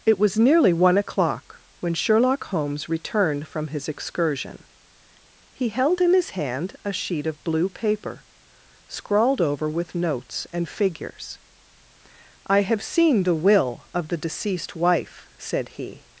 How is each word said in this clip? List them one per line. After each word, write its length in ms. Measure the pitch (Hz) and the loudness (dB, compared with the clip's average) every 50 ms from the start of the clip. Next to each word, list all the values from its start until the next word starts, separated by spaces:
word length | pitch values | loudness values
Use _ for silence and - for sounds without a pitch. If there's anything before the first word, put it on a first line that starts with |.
| _ | _
It 140 | 226 220 | 2 4
was 220 | 175 208 196 - 214 | 4 2 2 2 4
nearly 340 | 226 262 311 339 294 190 170 | 4 4 6 6 6 4 4
one 240 | 165 180 180 180 | 4 4 4 4
o'clock 640 | 196 202 - - - 175 151 117 123 _ _ - - _ _ _ _ | 2 0 0 0 0 0 0 0 -4 _ _ -20 -20 _ _ _ _
when 140 | - 175 165 | -4 -4 -4
Sherlock 520 | - - - 214 220 247 254 269 277 - | -2 0 2 2 4 4 2 0 -2 -4
Holmes 440 | - - 165 147 147 143 147 - - | -4 -2 -2 -2 -2 -4 -6 -4 -4
returned 580 | 165 160 - - - 214 196 160 147 143 156 | -6 -6 -4 -4 0 0 0 2 0 -2 -6
from 200 | - - 160 151 | -6 -6 -6 -6
his 200 | 143 143 147 - | -4 -6 -6 -6
excursion. 760 | - 151 - - - _ - 170 160 143 131 - 90 - - - _ _ _ _ _ _ _ _ _ _ _ _ _ _ _ _ _ _ | -6 -8 -8 -10 -8 _ -2 0 0 0 -4 -8 -12 -14 -16 -20 _ _ _ _ _ _ _ _ _ _ _ _ _ _ _ _ _ _
He 160 | - 254 226 | -4 -4 -2
held 320 | 196 240 254 302 359 359 | 0 0 2 2 2 2
in 140 | 359 339 359 | 4 4 4
his 160 | 381 - - | 4 2 0
hand 420 | - 185 151 131 123 135 165 196 - - - | -4 -4 -2 -2 -2 -2 -4 -6 -8 -8 -8
a 80 | 202 | -6
sheet 360 | 190 - - - 180 151 143 | -6 -6 -4 -4 -4 -2 -2
of 160 | 160 147 _ _ | -4 -6 _ _
blue 260 | 165 160 160 170 196 | -2 0 0 0 -2
paper, 540 | 185 - - 214 214 208 - 117 107 127 - _ _ _ _ _ _ _ _ _ _ _ _ | -2 -2 -2 -2 -2 -2 -4 -10 -10 -10 -18 _ _ _ _ _ _ _ _ _ _ _ _
scrawled 540 | _ - - - - 202 208 226 262 277 220 | _ -16 -16 -4 0 2 2 4 2 2 2
over 280 | 175 143 147 139 156 156 | 0 0 0 -2 -2 -2
with 240 | 156 165 170 - - | -2 -2 -4 -2 -4
notes 540 | 175 175 165 143 117 - - - - - - | -2 0 0 -2 -2 -6 -8 -12 -12 -10 -6
and 160 | - 175 175 | -4 -4 -4
figures. 680 | - - - 208 190 165 - - - - - - - - - _ _ _ _ _ _ _ _ _ _ _ _ _ - - - - - - _ _ | -4 -2 0 0 0 0 -4 -10 -12 -10 -14 -16 -16 -16 -18 _ _ _ _ _ _ _ _ _ _ _ _ _ -20 -20 -20 -20 -20 -20 _ _
"I 140 | - 196 202 202 | 2 2 2 2
have 180 | 185 226 202 | 2 -2 -4
seen 420 | - - - - 330 330 269 208 175 | -4 -2 0 2 4 4 4 4 2
the 120 | 180 170 | 2 0
will 500 | 156 156 196 214 190 135 127 120 - - - - | 2 4 4 4 4 2 0 -4 -8 -14 -6 -6
of 140 | 180 160 | -6 -4
the 100 | 151 180 | -4 -6
deceased 580 | 151 - 160 - - - 208 190 165 - - - | -6 -4 -8 -8 -4 -4 -4 -4 -4 -6 -10 -4
wife," 540 | 160 165 175 180 143 - - - - - _ _ | 0 2 2 2 2 -2 -6 -16 -20 -20 _ _
said 320 | _ - - - 147 123 - | _ -8 -4 -2 -4 -4 -4
he. 360 | - - 135 107 110 139 - _ _ _ | -8 -10 -10 -10 -10 -16 -20 _ _ _